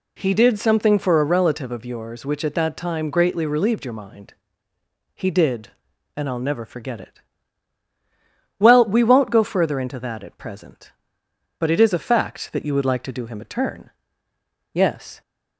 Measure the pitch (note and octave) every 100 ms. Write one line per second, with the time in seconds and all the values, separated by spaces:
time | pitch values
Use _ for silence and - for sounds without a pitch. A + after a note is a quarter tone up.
0 | _ - F#3+ F#3+ B3 G#3 A3+ A3 G#3+ G#3
1 | F#3+ D#3+ D3 F3+ F3 D3 B2+ A#2+ B2 A#2
2 | A2+ A#2 C#3 D3 D3+ E3 D#3+ - F3 D#3+
3 | D#3 E3+ F3 E3+ D#3 D3+ G#3 A3+ B2+ A2
4 | G2 G#2 G2 _ _ _ _ _ _ _
5 | _ _ F#3 F3 D3+ A#2+ A2 _ _ _
6 | _ - C#3+ B2 C3 C3 A2+ B2 A#2+ A2
7 | - _ _ _ _ _ _ _ _ _
8 | _ _ _ _ _ _ G#3+ B3 A3 A3+
9 | A#3 B3+ B3 A3+ G#3+ F#3+ D#3+ C#3 B2+ C3
10 | A#2+ A2 G2 _ A#2+ G2+ D2+ - - _
11 | _ _ _ _ _ _ D#3 E3 A3 F3
12 | - A#3 G2+ - - - D3 C#3 C3 B2+
13 | - B2 A2+ G#2+ A2 - C4 - - _
14 | _ _ _ _ _ _ _ E3+ F3+ -
15 | - - _ _ _